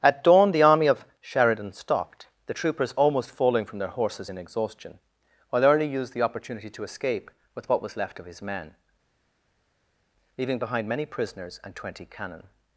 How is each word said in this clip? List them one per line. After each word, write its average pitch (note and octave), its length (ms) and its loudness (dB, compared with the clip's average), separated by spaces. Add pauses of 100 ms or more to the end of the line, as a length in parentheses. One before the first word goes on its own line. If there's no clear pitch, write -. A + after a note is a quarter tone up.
At C#3+ 200 4
dawn F#3+ 280 8
the D#3 120 4
army D#3 240 8
of C3 180 2 (140)
Sheridan A2 540 0
stopped, - 540 -6 (200)
the B2+ 80 -8
troopers D3+ 380 -4
almost C#3 360 0
falling A#2+ 360 0
from G#2 120 -14
their F#2+ 160 -8
horses G#2 380 -6
in F#2 80 -12
exhaustion, F#2 640 -8 (500)
while B2 160 2
Early D3+ 220 4
used C3+ 260 -6
the A#2+ 80 -2
opportunity A2+ 480 -6
to G#2+ 160 -10
escape A#2 440 -6 (240)
with - 140 -12
what B2 140 0
was G#2+ 160 -10
left G2 200 -6
of F2 80 -16
his F2 160 -16
men, F#2+ 340 -8 (1600)
leaving B2+ 200 -2
behind A2+ 300 -4
many C#3 160 -2
prisoners G2 580 -8
and G2 120 -16
twenty - 320 -14
cannon. F#2 400 -14 (300)